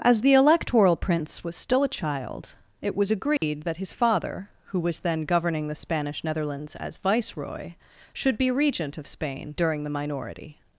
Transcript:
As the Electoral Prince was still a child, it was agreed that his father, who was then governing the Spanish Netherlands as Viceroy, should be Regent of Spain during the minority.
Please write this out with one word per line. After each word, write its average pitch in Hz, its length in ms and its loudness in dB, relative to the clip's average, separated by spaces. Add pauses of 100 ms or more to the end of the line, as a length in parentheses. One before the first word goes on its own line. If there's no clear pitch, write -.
As 233 180 4
the 269 120 6
Electoral 269 600 6
Prince 165 480 -2
was 170 120 -6
still 262 280 2
a 277 60 0
child, - 640 -6 (260)
it 208 140 -4
was 202 160 2
agreed 185 520 0
that 165 140 -4
his 185 140 -6
father, 202 580 0 (160)
who - 140 -2
was 165 220 -2
then 160 240 -2
governing 160 420 0
the 151 80 -4
Spanish 147 480 -4
Netherlands 151 540 -4
as 156 200 -8
Viceroy, 190 800 -2 (360)
should 262 240 0
be 254 140 2
Regent 247 480 0
of 143 80 -10
Spain 139 520 -6
during 156 260 0
the 147 60 -4
minority. 143 680 -6 (200)